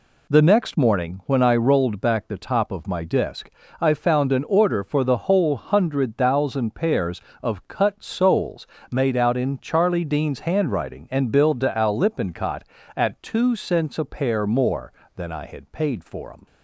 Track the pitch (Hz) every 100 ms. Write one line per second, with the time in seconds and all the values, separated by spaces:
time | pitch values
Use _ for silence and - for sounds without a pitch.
0 | _ _ _ 147 151 220 - - 123 98
1 | 85 95 - 135 123 120 117 139 131 104
2 | 120 113 _ 98 - 123 107 95 87 87
3 | 85 131 85 - - _ - - 165 151
4 | 175 151 139 131 143 196 208 110 98 143
5 | 127 123 - 190 160 135 - 208 175 143
6 | 127 - 127 139 147 135 113 - 165 127
7 | 87 90 - - 120 98 _ - 202 -
8 | - - 190 131 73 - - - - 127
9 | 135 123 120 123 131 139 - 165 175 175
10 | 156 147 156 135 - 190 170 95 67 65
11 | - 135 127 139 156 131 127 104 110 107
12 | 196 - 98 - 95 73 - - - -
13 | - - - 220 247 233 - 170 160 -
14 | 147 - 131 110 104 123 120 78 62 _
15 | _ - 85 80 71 71 71 - 156 110
16 | - 85 62 50 - _